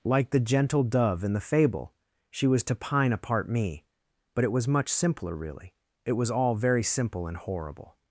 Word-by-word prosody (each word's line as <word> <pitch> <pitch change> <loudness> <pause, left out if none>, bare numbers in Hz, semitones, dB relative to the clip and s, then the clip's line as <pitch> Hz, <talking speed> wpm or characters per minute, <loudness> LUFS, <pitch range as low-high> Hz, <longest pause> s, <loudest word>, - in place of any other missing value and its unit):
Like 130 +1 +2
the 140 - +4
gentle 135 +3 +2
dove 115 -6 +1
in 100 0 -1
the 105 - 0
fable 150 +8 +1 0.4
she 135 - 0
was 130 -3 +3
to 125 - -1
pine 135 +2 +1
apart 110 -1 -2
me.... 95 -10 -3 0.5
But 120 - +1
it 125 - +1
was 125 -1 0
much 140 -1 +1
simpler 140 - 0
really.... 80 +3 -11 0.3
It 125 - 0
was 120 0 0
all 125 0 +1
very 125 +2 +2
simple 105 -6 -1
and 85 +1 -8
horrible." 85 -5 -9
120 Hz, 195 wpm, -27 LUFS, 95-130 Hz, 0.5 s, the